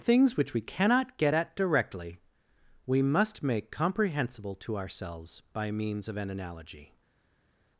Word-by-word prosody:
Things 250 Hz, +1 st, +6 dB
which 145 Hz, -, 0 dB
we 115 Hz, -, +1 dB
cannot 245 Hz, -, +2 dB
get 150 Hz, 0 st, +4 dB
at 165 Hz, +1 st, 0 dB
directly 95 Hz, -, 0 dB, 0.7 s
we 130 Hz, +1 st, +3 dB
must 205 Hz, +11 st, +2 dB
make 110 Hz, -5 st, -1 dB
comprehensible 145 Hz, -, -1 dB
to 105 Hz, +2 st, -6 dB
ourselves 85 Hz, -3 st, -8 dB
by 105 Hz, -1 st, -3 dB
means 105 Hz, -1 st, -3 dB
of 105 Hz, -1 st, -6 dB
an 100 Hz, -1 st, -4 dB
analogy. 85 Hz, -6 st, -10 dB
115 Hz, 140 wpm, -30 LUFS, -, 0.7 s, Things